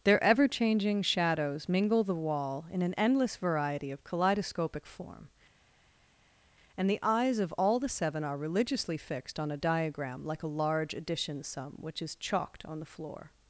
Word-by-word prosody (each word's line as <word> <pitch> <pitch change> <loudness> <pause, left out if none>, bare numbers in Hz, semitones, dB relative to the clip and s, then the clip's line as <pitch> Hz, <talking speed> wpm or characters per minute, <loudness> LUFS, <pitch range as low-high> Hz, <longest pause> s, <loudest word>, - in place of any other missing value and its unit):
Their 200 +1 +7
ever 255 +7 +8
changing 215 -4 +2
shadows 160 -4 +1
mingle 210 +5 +4
the 190 -3 -1
wall 145 -2 -3
in 185 -1 -2
an 180 +1 -1
endless 250 +2 +3
variety 145 -5 -1
of 140 - -11
kaleidoscopic 175 -4 -1
form, - - -15 1.5
and 185 +1 +1
the 210 - +1
eyes 230 +2 +3
of 190 -5 -1
all 210 +6 +4
the 275 - -1
seven 155 -7 -2
are 140 -1 -4
religiously 175 - -1
fixed 130 -3 -8
on 150 -1 -3
a 145 - -4
diagram 145 -4 -2
like 155 +1 -6
a - - -3
large 155 0 -1
addition 155 -4 -4
sum, 140 -1 -8
which 160 0 -8
is 160 -2 -6
chalked 190 -3 -3
on 155 0 -9
the 160 - -9
floor. 155 0 -13
165 Hz, 170 wpm, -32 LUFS, 150-200 Hz, 1.5 s, ever